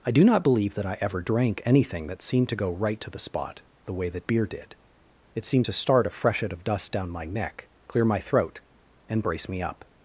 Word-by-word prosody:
I 125 Hz, -, -3 dB
do 140 Hz, +7 st, +7 dB
not 220 Hz, -1 st, +7 dB
believe 110 Hz, -8 st, +3 dB
that 105 Hz, -, -4 dB
I 95 Hz, -, -5 dB
ever 95 Hz, -2 st, -3 dB
drank 115 Hz, +3 st, 0 dB
anything 120 Hz, -, +3 dB
that 95 Hz, -, -4 dB
seemed 125 Hz, -1 st, +5 dB
to 120 Hz, -, -2 dB
go 100 Hz, -4 st, -2 dB
right 105 Hz, +4 st, -3 dB
to -, -, -6 dB
the -, -, -11 dB
spot, -, -, -3 dB, 0.2 s
the -, -, -9 dB
way 90 Hz, -1 st, -4 dB
that 90 Hz, 0 st, -9 dB
beer 115 Hz, -2 st, +2 dB
did. 90 Hz, -, -13 dB, 0.6 s
It 115 Hz, -, -5 dB
seemed 125 Hz, -1 st, +4 dB
to -, -, -2 dB
start 130 Hz, -5 st, +5 dB
a -, -, -3 dB
freshet 110 Hz, -3 st, -1 dB
of 90 Hz, -1 st, -12 dB
dust 105 Hz, -4 st, 0 dB
down 95 Hz, -4 st, -4 dB
my 85 Hz, -2 st, -8 dB
neck, 95 Hz, 0 st, -7 dB, 0.2 s
clear 115 Hz, -, +1 dB
my 105 Hz, -3 st, +2 dB
throat, -, -, 0 dB, 0.5 s
and 110 Hz, 0 st, -1 dB
brace 110 Hz, -, -3 dB
me 95 Hz, -1 st, -6 dB
up. 85 Hz, -, -7 dB
105 Hz, 240 wpm, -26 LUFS, 95-120 Hz, 0.6 s, do